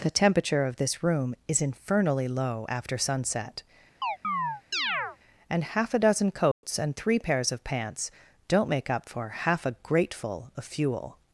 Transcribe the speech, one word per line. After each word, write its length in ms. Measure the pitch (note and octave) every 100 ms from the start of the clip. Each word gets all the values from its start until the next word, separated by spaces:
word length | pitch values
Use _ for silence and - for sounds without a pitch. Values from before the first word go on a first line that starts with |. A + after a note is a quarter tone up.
The 80 | D#3
temperature 560 | - G3+ F3+ - D3
of 120 | C3+ A#2+
this 260 | C3+ -
room 320 | E3+ D#3+ B2+ A#2+ -
is 140 | D#3
infernally 640 | C#3+ - - G3+ F3+ C3+ B2+
low 380 | B2+ C3 A2+ A2
after 280 | B2 - B2
sunset: 640 | - C3+ B2 A#2+ G#2 - - - - _ A#5 G5+ C6+ C6+ A#5+ G5 _ - A#5 E5+ F4+ D#4+ _ _ _
and 140 | E3+
half 320 | D#3 G#3+ A3+
a 60 | A#3+
dozen 320 | A3 G#3 G3+
coats 440 | - D#3+ - - -
and 200 | D3+ C#3
three 240 | G#3+ A#3
pairs 320 | F3 C3 B2
of 100 | B2
pants 480 | - C3+ G#2+ - - - - _ -
don't 200 | F#3+ D#3
make 220 | C#3+ -
up 180 | A#2+ -
for 220 | A#2+ A2+
half 340 | - - E3+
a 120 | C3 A#2
grateful 640 | - D#3+ F3+ - A2+ F2 A#2+ -
of 60 |
fuel. 560 | - - D3 A2+ - - _